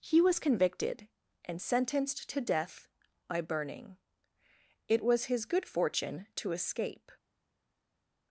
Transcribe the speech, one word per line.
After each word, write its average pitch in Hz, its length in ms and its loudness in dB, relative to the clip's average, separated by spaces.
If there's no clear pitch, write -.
He 320 160 6
was 349 200 6
convicted 202 680 0
and 170 160 -6
sentenced 269 720 -2
to 285 120 -4
death 175 460 -2
by 170 140 -2
burning. 156 560 -6
It 220 140 2
was 240 220 2
his 240 220 0
good 359 180 0
fortune 165 640 -2
to 180 160 -4
escape. - 580 -6